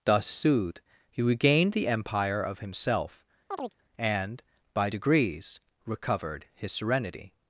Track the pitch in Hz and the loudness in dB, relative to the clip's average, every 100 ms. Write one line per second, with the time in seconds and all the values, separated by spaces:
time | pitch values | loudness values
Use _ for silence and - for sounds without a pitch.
0 | - 107 - - 156 131 90 - _ _ | 4 4 2 0 2 2 0 -8 _ _
1 | _ - 120 120 143 147 185 214 120 113 | _ 0 0 4 6 6 2 0 0 -2
2 | 101 104 98 104 95 98 104 90 - 107 | -2 -2 0 0 -4 -6 -6 -2 0 0
3 | 78 - _ _ _ 381 262 _ _ - | -2 -10 _ _ _ -8 -8 _ _ -4
4 | 113 104 95 123 _ _ _ - 101 104 | -2 -2 -4 -10 _ _ _ 0 0 0
5 | 135 160 110 80 - - _ _ - 110 | 2 4 2 -2 -10 -12 _ _ -8 -8
6 | - 101 80 73 - _ 101 - 110 131 | -2 -4 -4 -10 -14 _ -8 -4 -2 -2
7 | 98 - - _ | -2 -10 -18 _